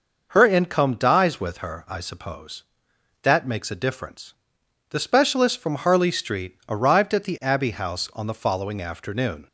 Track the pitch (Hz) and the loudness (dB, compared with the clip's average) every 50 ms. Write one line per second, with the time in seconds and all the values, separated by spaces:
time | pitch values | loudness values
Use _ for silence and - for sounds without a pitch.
0 | _ _ _ _ _ _ - 190 233 220 190 180 180 175 - - 143 135 123 104 | _ _ _ _ _ _ 6 6 6 6 6 2 2 2 0 2 2 2 2 2
1 | - 127 147 185 185 170 135 - 95 87 82 - - 85 80 82 - - 95 87 | 2 4 4 4 4 2 0 -2 -6 -6 -6 -8 -10 -10 -10 -12 -12 -12 -12 -10
2 | 82 - - 87 - 98 - 76 78 78 - - _ _ _ _ _ _ _ _ | -10 -12 -14 -12 -12 -14 -12 -14 -14 -18 -18 -18 _ _ _ _ _ _ _ _
3 | _ _ _ _ - 135 147 170 156 131 117 107 - - 104 87 - 131 - - | _ _ _ _ 2 4 4 4 2 -4 -6 -6 -6 -8 -8 -4 -4 -4 -4 -6
4 | - - - - - - _ _ _ _ _ _ _ _ _ _ _ _ - 147 | -14 -14 -14 -20 -20 -20 _ _ _ _ _ _ _ _ _ _ _ _ -8 -8
5 | - - - 254 285 - - 254 247 240 - - - 160 147 135 - 175 185 185 | -2 2 4 4 4 4 2 2 0 0 0 -4 -4 -6 -6 -2 2 2 4 4
6 | 180 175 - - - - 110 95 92 90 _ _ _ - 113 104 120 135 160 190 | 2 0 -2 -4 -6 -6 -6 -6 -6 -10 _ _ _ -8 -4 0 2 4 4 4
7 | 208 - - 202 202 196 170 - 131 135 135 139 139 120 101 - 98 87 90 87 | 2 2 -2 -4 -2 -4 -8 -4 -2 -2 0 0 -2 -4 -4 -4 -6 -6 -6 -6
8 | - - _ 110 107 107 113 - - 113 95 95 98 101 104 101 87 85 82 - | -8 -10 _ -8 -6 -6 -8 -2 -2 -2 -2 0 -4 -6 -6 -6 -6 -8 -10 -10
9 | - - 98 117 131 113 80 73 - _ | -10 -8 -4 -2 -2 -2 -4 -6 -12 _